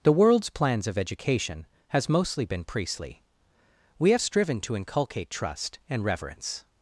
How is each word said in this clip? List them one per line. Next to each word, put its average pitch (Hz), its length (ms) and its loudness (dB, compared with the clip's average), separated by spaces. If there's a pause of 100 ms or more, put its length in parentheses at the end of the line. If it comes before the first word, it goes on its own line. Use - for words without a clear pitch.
The 151 80 6
world's 214 380 6
plans 120 380 0
of 98 100 -2
education 95 680 -2 (220)
has 143 200 0
mostly 151 360 0
been 87 180 -6
priestly - 580 -6 (800)
we 170 80 6
have 240 140 4
striven 165 400 0
to 113 160 -4
inculcate 98 520 -2
trust - 520 -8 (100)
and 117 140 -2
reverence. - 600 -6 (180)